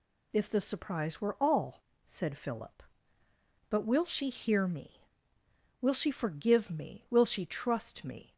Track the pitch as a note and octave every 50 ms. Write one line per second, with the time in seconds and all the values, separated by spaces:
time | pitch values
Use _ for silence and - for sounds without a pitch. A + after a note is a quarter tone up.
0 | _ _ _ _ _ _ - G#3+ G#3 - - G3+ - - - F3+ - - F#3 D#3+
1 | D3+ E3 - - G#3 G3+ - _ C4+ D4+ D#4 G#3+ D3 C3 - - _ _ _ _
2 | _ - - - F3+ D#3 C#3 - - B2+ A#2+ A2 - - _ - - - _ _
3 | _ _ _ _ _ _ _ _ _ _ _ _ _ _ - G#3+ G#3+ A3 A#3+ D4+
4 | F4 - - - C#4+ C4+ - - - A#3 G#3+ G3 F#3+ F3+ E3+ C#3 - - - -
5 | _ _ _ _ _ _ _ _ _ _ _ _ _ _ _ _ - C4 C4+ -
6 | - D#4 C4+ - - G3+ D3+ C#3+ - A3+ A#3 A#3 G#3 - E3+ D3+ C#3+ C#3+ - -
7 | _ _ A#3+ A#3+ A#3+ - - G#3 F3 - - - - E3 A#3 A3 - - - -
8 | - C3 A#2+ - - - _